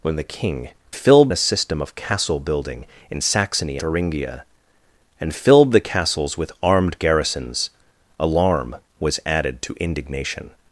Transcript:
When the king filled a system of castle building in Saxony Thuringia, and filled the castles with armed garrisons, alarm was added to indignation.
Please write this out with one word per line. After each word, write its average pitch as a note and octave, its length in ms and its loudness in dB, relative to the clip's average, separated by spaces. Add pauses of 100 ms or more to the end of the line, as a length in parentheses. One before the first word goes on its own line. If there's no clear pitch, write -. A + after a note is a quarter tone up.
When E2 140 -2
the D2+ 80 -4
king C2+ 460 -6 (240)
filled C#3 380 6
a G#2+ 60 -2
system - 440 -2
of - 140 -8
castle - 440 -4
building C#2 460 -6 (260)
in D#2 100 -8
Saxony E2 560 -4
Thuringia, D#2 680 -4 (760)
and D#2 140 -4
filled C#3 380 8
the A2 80 6
castles E2 580 -2
with D#2+ 140 -6 (100)
armed F#2 360 2
garrisons, D2 720 -2 (480)
alarm D#2+ 580 0 (240)
was D2+ 260 -2
added D2 360 -4
to - 180 -12
indignation. C#2 720 -6 (220)